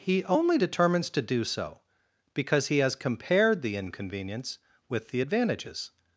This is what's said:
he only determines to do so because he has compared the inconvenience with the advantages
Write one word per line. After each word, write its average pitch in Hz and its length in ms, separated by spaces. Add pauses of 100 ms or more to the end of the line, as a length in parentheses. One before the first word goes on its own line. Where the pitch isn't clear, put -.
he 185 200
only 330 340
determines 175 560
to 147 100
do 117 220
so 85 380 (520)
because 143 360
he 147 100
has 131 160
compared 180 680
the 107 120
inconvenience 98 840 (300)
with 113 200
the 123 120
advantages 165 680 (280)